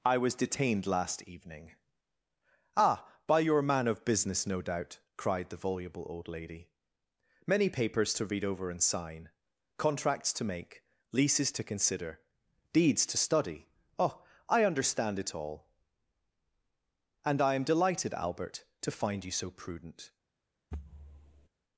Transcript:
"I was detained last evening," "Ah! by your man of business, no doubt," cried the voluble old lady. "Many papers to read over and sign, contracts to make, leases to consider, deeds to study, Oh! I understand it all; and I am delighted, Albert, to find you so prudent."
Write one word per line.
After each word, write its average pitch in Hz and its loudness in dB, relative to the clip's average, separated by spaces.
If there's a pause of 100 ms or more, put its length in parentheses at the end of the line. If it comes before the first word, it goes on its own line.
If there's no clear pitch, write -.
"I 127 4
was 123 2
detained 120 0
last 90 0
evening," 82 -16 (1000)
"Ah! 190 4 (200)
by 156 6
your 156 6
man 139 4
of 113 0
business, 98 0
no 95 -2
doubt," 87 -6 (160)
cried 92 -2
the 92 -10
voluble 90 -4
old 85 -10
lady. 82 -10 (760)
"Many 196 2
papers 113 0
to 110 -2
read 101 -2
over 95 -2
and 87 -4
sign, 82 -2 (480)
contracts 147 0
to - -4
make, 90 -6 (280)
leases 139 2
to - -6
consider, 87 -2 (540)
deeds 151 4
to - -4
study, 95 0 (320)
Oh! - -2 (260)
I 226 6
understand 131 2
it - -6
all; 76 -8 (1500)
and 147 2
I 135 4
am 135 0
delighted, 160 2
Albert, - -6 (200)
to 143 -4
find 101 -2
you 92 -8
so - -6
prudent." - -14 (1600)